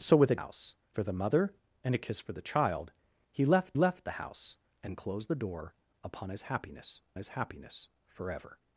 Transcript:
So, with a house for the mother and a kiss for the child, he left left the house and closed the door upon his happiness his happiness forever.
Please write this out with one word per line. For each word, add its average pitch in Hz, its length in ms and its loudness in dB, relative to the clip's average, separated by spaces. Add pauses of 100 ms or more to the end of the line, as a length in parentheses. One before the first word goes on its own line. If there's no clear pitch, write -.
So, - 160 8
with 139 140 8
a 120 60 6
house - 380 -6 (160)
for 107 120 -4
the 95 120 -2
mother 131 400 2 (280)
and 127 120 0
a 120 40 0
kiss - 220 -2
for 95 140 -12
the 90 80 -10
child, 87 500 0 (400)
he 139 140 2
left 185 300 4
left 180 280 2
the - 140 -6
house - 380 -6 (260)
and 92 140 -8
closed 104 320 -6
the 165 80 0
door 87 400 -6 (260)
upon - 280 -8
his 98 120 -6
happiness - 600 -6 (140)
his 98 120 -8
happiness - 600 -6 (180)
forever. - 500 -10 (200)